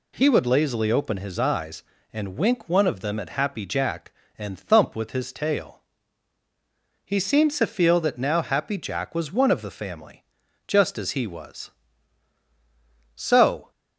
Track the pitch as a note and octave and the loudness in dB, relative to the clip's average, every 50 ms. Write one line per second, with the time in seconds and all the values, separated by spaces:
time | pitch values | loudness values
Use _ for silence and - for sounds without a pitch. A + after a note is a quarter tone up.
0 | _ _ _ - C4 C#4+ B3+ F#3+ B2+ B2 B2 C#3+ D#3 C#3 B2 A2 A2 G#2+ A2+ C#3 | _ _ _ 2 2 4 4 4 4 4 2 2 2 0 0 0 2 2 2 0
1 | C#3+ - A2+ F#2 G2 G2+ F2+ G#2 B2 C#3+ C3+ F#2 D#2+ D#2+ - - _ _ _ _ | 0 -2 -4 -4 -4 -6 -2 -2 0 0 0 -2 -4 -8 -12 -16 _ _ _ _
2 | _ _ - A2 G2+ G2 F#2 A2 F3 A#3 B3 B3 - - E3+ F#3+ G#3 F#3 A2 F#2 | _ _ -8 -8 -6 -6 -4 0 0 0 0 0 -2 0 0 2 2 2 0 -2
3 | G2+ G#2 G#2 A2 F#2 - - - C#3 C#3 - A2 G2 F#2 - C#3 C3+ A2+ E2+ E2+ | -6 -4 -4 -4 -6 -6 -2 -2 -2 -2 -2 -8 -8 -4 -2 -2 0 -2 -4 -6
4 | _ - _ _ _ _ _ - G#2+ G2+ F#2+ - _ - G#3+ A3+ F3 A#2 - A2 | _ -20 _ _ _ _ _ -10 -8 -8 -8 -10 _ 4 4 4 4 2 -2 -6
5 | A2 - - B2+ B2 - - - D3+ D#3 D3+ G2 E2 - - _ _ _ _ _ | -6 -4 -4 -6 -6 -6 -8 -6 -4 -2 -2 -4 -6 -10 -18 _ _ _ _ _
6 | _ _ _ _ _ _ _ _ _ _ _ _ _ _ _ _ _ _ _ _ | _ _ _ _ _ _ _ _ _ _ _ _ _ _ _ _ _ _ _ _
7 | _ _ G3+ G3+ F3+ - C#4 C#4+ D#4 D4+ D4 - - F3+ - - F3 E3 E3+ F3 | _ _ -2 -2 0 2 2 4 4 2 2 0 -2 -2 2 2 4 4 4 4
8 | D#3 D3+ - B2 B2+ C#3 D#3 E3+ C3+ - C3+ D3 - - G#3 F3 - - F2+ E2+ | 2 -2 -2 -2 -2 0 0 0 0 0 -2 -2 -2 -4 -8 -6 -6 -6 -6 -6
9 | F2+ - - E3 D#3+ C#3 E3+ A3+ C3+ C3 F3+ A2 A2 G2 - - A2 F#2+ F2 D#2 | -6 -4 -6 -6 -6 -2 0 0 2 2 2 0 -2 -10 -8 -8 -8 -8 -8 -10
10 | D2+ C#2 - _ _ _ _ _ _ _ _ _ _ - - G3+ F#3+ - - - | -12 -18 -20 _ _ _ _ _ _ _ _ _ _ 0 2 2 2 2 -2 -8
11 | G2 - - C3+ B2 G2 E2+ E2 D2 C#2 - - - - _ _ _ _ _ _ | -8 -6 -4 -4 -6 -6 -8 -12 -14 -14 -16 -18 -18 -18 _ _ _ _ _ _
12 | _ _ _ _ _ _ _ _ _ _ _ _ _ _ _ _ _ _ _ _ | _ _ _ _ _ _ _ _ _ _ _ _ _ _ _ _ _ _ _ _
13 | _ _ _ - - - A#3+ B3+ A3 A#2 F2 D2+ - _ _ _ _ _ _ | _ _ _ -12 -2 2 6 6 6 6 2 -4 -12 _ _ _ _ _ _